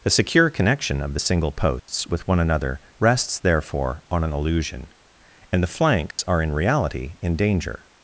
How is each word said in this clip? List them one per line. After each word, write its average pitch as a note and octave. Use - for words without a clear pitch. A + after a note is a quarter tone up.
The G#2
secure E3
connection G2+
of C#2+
the D2
single D#2+
posts -
with -
one F#2
another D2
rests A#2+
therefore D2+
on E2+
an D#2+
illusion, D2+
and F#2
the F2
flanks A2+
are F2
in D#2
reality D#2
in E2+
danger. G2